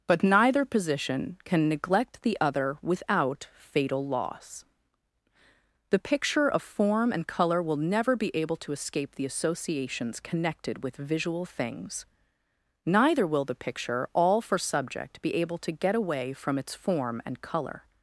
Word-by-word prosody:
But 180 0 +4
neither 235 +9 +7
position 155 - -1
can 160 -4 +3
neglect 190 - 0
the 225 -5 +1
other 140 -1 +1
without 175 - 0
fatal 135 -2 -1
loss. 130 -3 -5 1.2
The 200 - +4
picture 290 +4 +2
of - - 0
form 215 +3 +2
and 165 -8 -2
colour 175 -1 +2
will 155 -3 -1
never 225 +10 +3
be 220 -5 -1
able 160 +1 -1
to 150 - -8
escape 145 0 -4
the 135 - -4
associations 135 -5 -3
connected 165 -5 -4
with 135 -1 -6
visual 165 +4 -2
things, 120 -8 -6 0.8
neither 230 - +5
will 145 -3 +1
the 125 - -4
picture 125 0 -4
all 185 +6 +5
for 200 -4 0
subject 145 -7 -3
be 160 - -2
able 170 0 -1
to 175 - -5
get 185 +6 0
away 150 - -1
from 140 0 -2
its 135 - -7
form 125 - -2
and 130 -2 -8
colour. - - -5
165 Hz, 150 wpm, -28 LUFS, 140-195 Hz, 1.2 s, neither